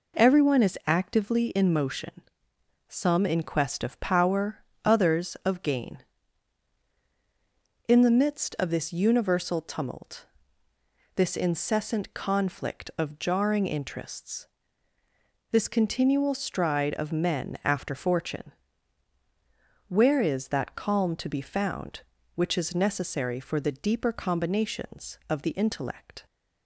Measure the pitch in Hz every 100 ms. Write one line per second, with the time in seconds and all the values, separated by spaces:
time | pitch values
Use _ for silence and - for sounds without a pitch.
0 | _ - 240 294 285 277 202 - - 170
1 | - 220 202 233 233 196 190 160 139 -
2 | - - _ _ _ _ _ _ _ -
3 | 185 170 196 165 - 156 139 - 127 -
4 | - 180 180 196 202 - _ _ - 220
5 | 175 160 180 - 190 180 151 131 - 131
6 | _ _ _ _ _ _ _ _ _ _
7 | _ _ _ _ _ _ _ _ - 240
8 | 247 233 294 - - - 175 165 - 170
9 | 208 240 196 175 - 170 - - 131 -
10 | - - - _ _ _ _ _ _ _
11 | _ - 180 - 180 165 - 214 - 220
12 | - - - 196 190 - - - - -
13 | 151 151 - 185 208 208 196 147 135 117
14 | - - - - - _ _ _ _ _
15 | _ _ _ _ _ 226 - 233 214 -
16 | 262 277 285 269 - - 165 147 143 -
17 | 156 156 175 143 - - - 143 - 139
18 | 180 175 - - - _ _ _ _ _
19 | _ _ _ _ _ _ _ _ _ 185
20 | 254 294 185 135 - 139 - - - 202
21 | 180 165 151 143 - 196 202 69 - -
22 | _ _ _ - 170 - 170 175 202 -
23 | 185 151 123 123 - 151 143 135 202 226
24 | 240 - - 175 165 202 220 - - -
25 | - - - 147 160 - 214 - 123 -
26 | - - _ _ _ _